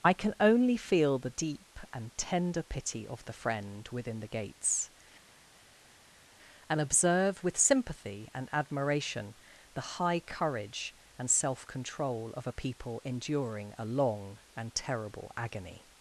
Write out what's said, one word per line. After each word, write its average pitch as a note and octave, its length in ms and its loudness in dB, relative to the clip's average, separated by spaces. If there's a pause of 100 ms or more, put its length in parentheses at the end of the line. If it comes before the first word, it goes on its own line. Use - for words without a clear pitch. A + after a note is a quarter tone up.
I F3+ 100 8
can G#3 260 0
only A#3+ 380 8
feel D3 420 4
the C3+ 100 -4
deep - 500 -6 (140)
and A#2 240 -8
tender F3 460 0
pity - 440 -6
of A#2+ 200 -8
the A2+ 80 -8
friend G#2 580 -4
within A2+ 280 -6
the A2 80 -10
gates, - 640 -2 (1800)
and D#3 120 2
observe F3+ 640 4
with F3+ 120 0
sympathy A2+ 760 2
and C3 180 -4
admiration C#3+ 840 -2 (400)
the C3 60 -6
high F3 380 0
courage B2 760 -4 (240)
and B2+ 100 -4
self - 380 2
control B2 680 -4
of B2+ 120 -6
a A#2+ 40 -4
people A#2+ 520 -6
enduring A#2+ 760 -4
a A2+ 80 -6
long G#2+ 540 0 (160)
and A2+ 180 -8
terrible A2 640 -6
agony.' A2 460 -8 (160)